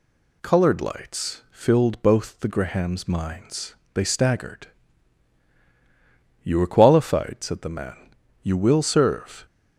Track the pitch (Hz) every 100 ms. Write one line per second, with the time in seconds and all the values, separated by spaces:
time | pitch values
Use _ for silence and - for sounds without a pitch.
0 | _ _ _ _ - 175 175 87 52 -
1 | - - - - _ - - 120 120 110
2 | 104 110 - _ 110 101 92 95 87 92
3 | - 87 80 82 - - - _ _ -
4 | 95 - 127 117 - - - _ _ _
5 | _ _ _ _ _ _ _ _ _ _
6 | _ _ _ _ - 85 90 - 113 160
7 | - 82 - - - 87 82 82 65 -
8 | _ _ _ _ 98 92 104 151 151 156
9 | 123 64 - - - _ _